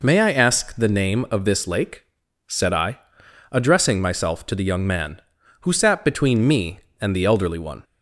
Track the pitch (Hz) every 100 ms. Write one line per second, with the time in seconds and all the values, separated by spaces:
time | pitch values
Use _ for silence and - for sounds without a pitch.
0 | 127 185 220 139 120 - - - 113 101
1 | 95 110 127 107 98 98 - 87 - -
2 | _ _ _ _ _ - 92 80 87 135
3 | _ _ - - _ 131 123 180 - 98
4 | 92 87 85 82 - 98 95 92 95 90
5 | 76 78 _ _ _ _ 175 175 220 196
6 | - - 139 117 120 143 82 95 _ _
7 | 104 92 92 110 90 82 78 60 - _